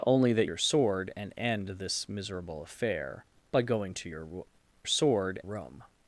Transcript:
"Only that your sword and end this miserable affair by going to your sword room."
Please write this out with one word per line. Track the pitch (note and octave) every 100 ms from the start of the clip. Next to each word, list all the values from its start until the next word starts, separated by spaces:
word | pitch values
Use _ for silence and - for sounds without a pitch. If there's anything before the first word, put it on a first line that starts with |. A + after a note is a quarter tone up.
"Only | - C3 B2
that | A2 F2
your | E2+
sword | - D#3 A#2 F#2+ F#2
and | - G2 -
end | A#2+ A2 F#2+ F#2+
this | F#2+ - -
miserable | G2+ F#2+ F#2 E2+ D#2
affair | D2 - A#2 E2+ C2+ - _ _ _
by | C3+
going | A#2+ A2+ G2
to | F2 F2
your | D#2 D#2+ F2+ - _ _ _ -
sword | - D3+ G#2+ F#2+ F#2
room." | F#2+ G#2 C2+ C#2 - _